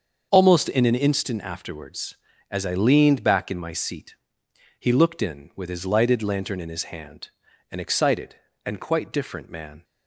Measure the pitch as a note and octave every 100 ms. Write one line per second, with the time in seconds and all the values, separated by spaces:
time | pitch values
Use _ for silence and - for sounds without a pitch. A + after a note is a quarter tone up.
0 | _ _ _ F#3+ F#3+ F3 - C3+ A#2+ B2
1 | C#3+ C#3+ - A2 G2 F2 - D2+ C#2 -
2 | - - _ _ _ G2+ F#2 F2+ A2 D3
3 | D3 C3+ A2 G2 - F2+ E2+ E2 - D#2+
4 | - _ _ _ _ _ _ _ B2 B2
5 | E3 - F#2+ C#2+ D2 - F2 F2+ F#2 G#2
6 | A#2+ A#2+ G#2 G2 F#2+ F#2+ E2 E2 - E2
7 | D2 D2 - _ _ _ _ F2+ - -
8 | D3 G#2 C2+ - _ _ - G#2 - E3
9 | G2+ D3 C3 E2 - E2 D2+ D#2 _ _